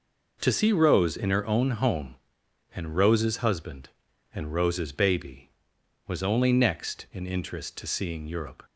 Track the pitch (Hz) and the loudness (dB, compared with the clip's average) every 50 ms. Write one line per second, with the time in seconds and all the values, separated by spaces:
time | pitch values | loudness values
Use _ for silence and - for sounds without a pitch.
0 | _ _ _ _ _ _ _ _ - 127 113 - - 220 214 165 160 156 131 101 | _ _ _ _ _ _ _ _ 0 0 2 2 2 2 4 4 6 6 6 6
1 | 87 82 - - - 98 95 101 98 110 107 117 131 135 120 101 131 123 92 78 | 4 2 0 -2 0 0 0 0 0 0 0 2 2 0 0 0 0 0 0 0
2 | 73 65 65 _ _ _ _ _ _ _ _ _ _ _ - - 82 80 78 87 | -4 -8 -12 _ _ _ _ _ _ _ _ _ _ _ -8 -8 -6 -2 2 4
3 | 98 107 117 107 113 113 110 - 120 113 98 80 - 78 71 67 69 - _ _ | 4 4 4 4 2 -2 -2 0 0 0 0 0 -6 -10 -12 -12 -16 -20 _ _
4 | _ _ _ _ _ _ - 98 80 76 78 87 90 87 85 95 80 71 - - | _ _ _ _ _ _ -8 -6 -6 -2 0 2 2 2 0 0 -4 -6 -2 0
5 | 101 98 92 82 - 67 65 - - _ _ _ _ _ _ _ _ _ _ _ | 2 2 2 0 -4 -8 -16 -16 -20 _ _ _ _ _ _ _ _ _ _ _
6 | _ - 92 82 92 95 107 123 127 127 123 127 127 101 85 - - - - - | _ -8 -6 -2 0 0 2 2 2 2 4 4 2 2 0 -2 -8 -12 -10 -12
7 | - _ - 95 90 92 92 92 85 - - 76 73 - _ - - - - - | -14 _ -8 -8 -6 -4 -4 -4 -4 -4 -8 -8 -8 -10 _ -10 -8 -8 -4 -4
8 | 98 87 82 80 78 78 82 85 76 69 67 - - _ _ | -4 -4 -4 -6 -6 -6 -6 -6 -6 -8 -12 -16 -20 _ _